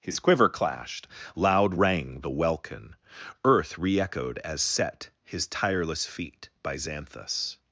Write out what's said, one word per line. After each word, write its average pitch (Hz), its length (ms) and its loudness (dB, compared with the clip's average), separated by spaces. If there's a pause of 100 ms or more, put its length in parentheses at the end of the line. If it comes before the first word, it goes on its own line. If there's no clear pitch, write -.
His - 180 -8
quiver 127 300 6
clashed; - 580 -4 (280)
loud 95 400 4
rang 78 480 0
The 73 80 -6
welkin; 80 680 -2 (480)
earth 120 340 4
re 95 220 2
echoed, 67 400 -4
as 78 220 -6
set - 480 -2 (140)
His - 220 -6
tireless 87 600 -2
feet - 440 -12 (140)
by 71 140 -6
Xanthus. 76 840 -8 (140)